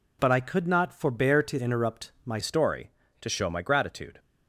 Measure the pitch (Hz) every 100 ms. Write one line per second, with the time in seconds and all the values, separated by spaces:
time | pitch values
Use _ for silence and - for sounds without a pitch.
0 | _ _ 135 127 127 190 170 180 175 -
1 | 151 117 131 147 147 143 120 120 117 -
2 | - _ 123 110 - 160 127 67 - _
3 | _ _ 113 - 92 85 90 143 87 -
4 | 80 - _ _